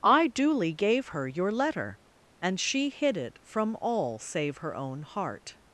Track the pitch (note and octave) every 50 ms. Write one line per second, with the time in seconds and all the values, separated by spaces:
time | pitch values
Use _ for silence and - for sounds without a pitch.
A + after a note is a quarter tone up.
0 | - G#3 B3+ D4+ E4+ C#4+ - - C#4 D4+ D#4 C4 E3+ E3 D#3+ - G3+ G#3 A3+ C4
1 | C4 - - D3 C3+ C3 C3 E3+ F3+ G3+ A3 A#3+ C#4 D#4 D4+ E3 G#2 G#2 G2+ -
2 | _ _ _ _ _ _ _ _ - F3+ F#3+ F3+ - - - C4+ C#4 C#4+ - -
3 | D4 C#4+ A#3 E3+ B2 A2+ - - _ - - A3 A3 A3 A3 - - A3+ A#3+ A3
4 | D#3 B2 A2+ A2 - - - E3+ D3 D3 C#3+ - - D#3 F2+ A2 C#3 C3+ C3 C#3+
5 | D3+ - - G#3 F#3 C#3 G2+ - _ - - - _ _